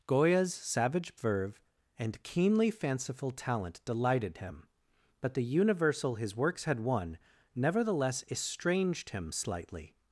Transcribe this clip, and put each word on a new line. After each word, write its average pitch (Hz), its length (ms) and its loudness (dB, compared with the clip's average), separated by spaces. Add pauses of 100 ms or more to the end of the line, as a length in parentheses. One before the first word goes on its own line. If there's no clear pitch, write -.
Goya's 175 460 4
savage 135 600 -2
verve 101 460 -2 (360)
and 113 260 -4
keenly 214 480 4
fanciful 135 600 -4
talent 110 540 -4
delighted 117 540 0
him, 78 320 -12 (520)
but 131 140 -4
the 131 100 0
universal 156 720 2
his 107 220 -4
works 147 280 0
had 139 160 -2
won 104 380 -2 (380)
nevertheless 156 760 0
estranged 180 800 -2
him 85 220 -6
slightly. 87 640 -6 (160)